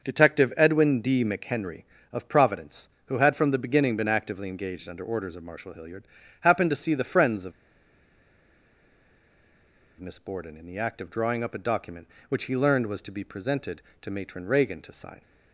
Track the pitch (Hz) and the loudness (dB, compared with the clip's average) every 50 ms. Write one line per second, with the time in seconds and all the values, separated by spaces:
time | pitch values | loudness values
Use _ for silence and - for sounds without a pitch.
0 | _ 135 127 - 156 147 - - 135 120 - - 156 156 160 151 156 147 139 120 | _ -6 6 6 6 6 8 4 2 2 4 4 4 6 6 6 4 4 4 2
1 | 107 127 135 127 120 107 101 - - - 127 113 98 90 80 - _ _ _ - | 2 2 2 2 2 0 -2 -4 -4 -6 -4 -4 -4 -6 -10 -12 _ _ _ -20
2 | _ _ - 120 - _ - 151 135 113 104 85 78 - - - - _ _ _ | _ _ -10 -10 -8 _ 6 6 6 6 4 -4 -10 -16 -16 -18 -18 _ _ _
3 | _ _ 135 120 135 147 143 - 156 143 135 131 120 123 127 147 139 127 110 104 | _ _ 0 4 4 2 4 2 2 2 2 0 -2 2 2 2 4 4 0 0
4 | 110 110 110 107 - - 101 92 101 95 92 90 98 95 92 82 - 90 87 87 | 0 0 0 0 -2 -4 -8 -8 -6 -8 -6 -6 -6 -6 -6 -8 -10 -14 -12 -10
5 | 92 107 117 110 98 90 82 87 85 87 82 - - 95 82 82 80 82 90 101 | -8 -6 -6 -4 -6 -6 -10 -12 -12 -12 -14 -14 -14 -16 -16 -14 -14 -14 -14 -16
6 | - _ _ - - - _ _ - 170 175 175 185 165 147 - - 165 156 127 | -18 _ _ -20 -20 -20 _ _ 4 4 4 6 4 0 0 -2 -2 -2 -2 -2
7 | 123 - - 185 160 127 110 98 90 92 - _ _ _ _ _ _ _ _ _ | -2 2 4 4 4 4 2 -2 -6 -12 -16 _ _ _ _ _ _ _ _ _
8 | _ _ _ _ _ _ _ _ _ _ _ _ _ _ _ _ _ _ _ _ | _ _ _ _ _ _ _ _ _ _ _ _ _ _ _ _ _ _ _ _
9 | _ _ _ _ _ _ _ _ _ _ _ _ _ _ _ _ _ _ _ - | _ _ _ _ _ _ _ _ _ _ _ _ _ _ _ _ _ _ _ -14
10 | 90 90 - - _ 107 95 92 78 82 76 78 82 87 90 98 113 113 - - | -14 -14 -14 -12 _ -8 -8 -8 -8 -12 -16 -16 -16 -12 -6 -4 -4 -6 -6 -8
11 | 95 - - 113 113 117 120 117 117 117 - 98 95 120 113 101 - - 85 85 | -14 -8 -4 -2 -2 -2 -2 -2 -4 -6 -8 -6 -4 -2 -2 -2 -4 -10 -16 -16
12 | 82 _ _ - - _ 139 127 - - 131 127 139 143 139 127 117 104 104 98 | -16 _ _ -20 -8 _ -6 -6 -4 -4 -2 2 4 4 4 2 0 -2 -4 -8
13 | - - 95 101 95 _ - 101 95 127 143 135 - 98 87 - _ - _ _ | -8 -10 -10 -10 -10 _ -12 -8 -4 -4 -4 -4 -4 -8 -10 -10 _ -20 _ _
14 | - 101 98 101 95 - - 92 90 95 127 143 135 98 90 76 - - - - | -12 -8 -8 -8 -8 -10 -12 -12 -4 0 2 2 2 2 -2 -12 -12 -16 -14 -14
15 | - 50 - - _ _ _ _ _ _ | -14 -14 -16 -18 _ _ _ _ _ _